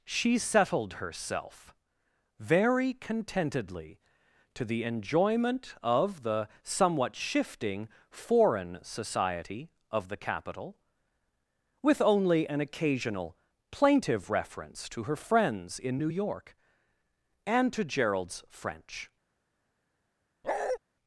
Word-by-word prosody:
She 240 Hz, 0 st, +2 dB
settled 175 Hz, -, +3 dB
herself -, -, -8 dB, 0.7 s
very 240 Hz, -, +4 dB
contentedly 145 Hz, -, -5 dB, 0.6 s
to -, -, -4 dB
the 115 Hz, +1 st, -2 dB
enjoyment 200 Hz, -, +1 dB
of 135 Hz, -, +2 dB
the 110 Hz, -1 st, -1 dB, 0.2 s
somewhat 165 Hz, -10 st, +2 dB
shifting 110 Hz, -, -2 dB, 0.2 s
foreign 110 Hz, -, +2 dB
society 95 Hz, -, -4 dB, 0.2 s
of 110 Hz, -4 st, -2 dB
the 100 Hz, +1 st, -8 dB
capital, -, -, -7 dB, 1.1 s
with 300 Hz, 0 st, +5 dB
only 185 Hz, -7 st, +5 dB
an 145 Hz, 0 st, -2 dB
occasional 125 Hz, -, -2 dB, 0.3 s
plaintive 275 Hz, -, +3 dB
reference -, -, -4 dB
to 115 Hz, -, -7 dB
her 150 Hz, +4 st, -2 dB
friends 145 Hz, -, +1 dB
in 130 Hz, 0 st, -3 dB
New 155 Hz, +2 st, -1 dB
York 195 Hz, +5 st, -4 dB, 0.9 s
and 245 Hz, +3 st, +3 dB
to 220 Hz, -, -1 dB
Gerald's 95 Hz, -, -1 dB
French. -, -, -10 dB
150 Hz, 95 wpm, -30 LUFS, -, 1.1 s, with